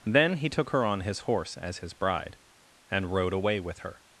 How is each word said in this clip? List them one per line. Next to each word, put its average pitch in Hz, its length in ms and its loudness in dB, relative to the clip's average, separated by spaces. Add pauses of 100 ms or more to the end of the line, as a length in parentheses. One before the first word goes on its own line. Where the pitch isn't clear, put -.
Then 156 320 4
he 147 120 -2
took 147 220 0
her 131 120 2
on 101 180 2
his 98 180 -2
horse 98 380 -2
as 87 220 -8
his 85 140 -12
bride 92 440 -2 (520)
and 95 240 0
rode 92 200 2
away 101 260 0
with 87 200 -8
her. - 220 -12 (200)